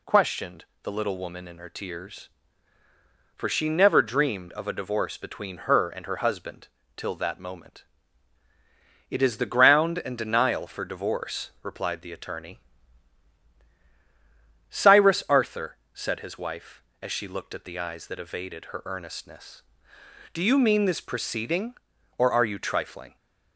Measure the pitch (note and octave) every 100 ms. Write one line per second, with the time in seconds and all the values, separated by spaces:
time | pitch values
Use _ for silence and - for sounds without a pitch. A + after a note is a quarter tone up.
0 | - G#3 E3+ - F#2 E2+ - _ - G#2
1 | G#2 F#2+ F2+ F2+ F2+ F2 F2 - F#2+ E2+
2 | G2 - - _ _ _ _ _ _ _
3 | _ _ _ - - - D#3 D#3+ G3 D#3+
4 | A2 B2 D3 G2+ F2 - G#2 G2 F#2+ G#2
5 | F2+ - F#2+ - G2 F2+ - C3+ F2 F2+
6 | F#2+ F#2+ A#2+ F#2+ - - - _ _ -
7 | A2 F2 F2 E2 F#2 F#2 - - _ _
8 | _ _ _ _ _ _ _ _ _ _
9 | _ - C3 A2 A#2 B2 C3 D3+ E3 E3
10 | C3 A#2+ A2 A2+ B2 F2+ F2 - F#2 F#2
11 | G2+ G#2 - - - _ G2+ - F#2 E2+
12 | F2 E2 - E2 E2+ - _ _ _ -
13 | _ _ _ _ _ _ _ _ _ _
14 | _ _ _ _ _ _ _ - G3+ G3+
15 | G3 F#3 - C#3+ A#2+ G2 D#2+ - _ -
16 | - F2+ F#2 - E2+ E2+ - - _ _
17 | G2 - F#2+ F#2 - F#2 F2 F2 F2 E2+
18 | - F2+ F2 F2+ F#2 E2 - - F#2+ F#2+
19 | E2+ - - D#2+ - - _ _ _ -
20 | - - - E3 G3 C#4 A#3 G#3+ G3+ E3
21 | - A#2+ - A2+ A2+ F3 A#3 - _ _
22 | _ - B2+ A#2+ A#2 G2+ - F2 D#2+ -
23 | B1+ _ _ _ _